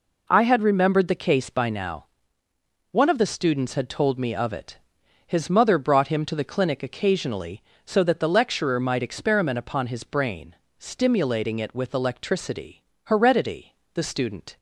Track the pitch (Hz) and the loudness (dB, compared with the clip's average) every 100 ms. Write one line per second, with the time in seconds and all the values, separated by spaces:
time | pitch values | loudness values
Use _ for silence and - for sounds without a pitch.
0 | _ _ _ 196 233 247 208 196 185 190 | _ _ _ 2 4 4 4 4 4 4
1 | 180 180 - 139 - - 120 107 92 78 | 2 -2 2 2 2 -2 -2 -2 -6 -8
2 | _ _ _ _ _ _ _ _ _ 185 | _ _ _ _ _ _ _ _ _ 2
3 | 294 277 202 - 175 143 127 - 127 - | 2 2 -2 0 0 0 -2 -4 -6 0
4 | 143 131 123 98 117 95 - - _ _ | 0 0 -4 -2 -4 -6 -12 -20 _ _
5 | _ _ _ 170 151 190 226 170 131 139 | _ _ _ -4 2 2 4 2 4 2
6 | 139 151 156 156 135 - 175 135 131 - | 4 -2 -2 -4 -4 -2 0 -2 -8 -2
7 | 202 190 135 101 85 95 _ _ - 202 | 0 0 -2 -6 -8 -12 _ _ -2 0
8 | 175 165 160 196 254 - 143 123 127 127 | 2 0 2 0 0 -2 -2 0 0 -2
9 | - - 220 214 160 123 - 143 123 123 | -4 -4 0 0 0 -4 -4 -6 -4 -8
10 | - 147 135 85 76 - _ _ - - | -4 -4 -2 -6 -14 -20 _ _ -18 -2
11 | 254 233 135 113 110 110 110 120 127 131 | 2 2 0 0 -2 -4 -4 -6 -4 -2
12 | 127 - - 185 - 95 76 - _ _ | -2 -4 -4 -4 -4 -10 -10 -20 _ _
13 | - 214 240 233 120 73 - _ _ - | -2 4 4 4 -2 -8 -16 _ _ -8
14 | 156 - 120 95 - - | -6 -4 -4 -4 -14 -20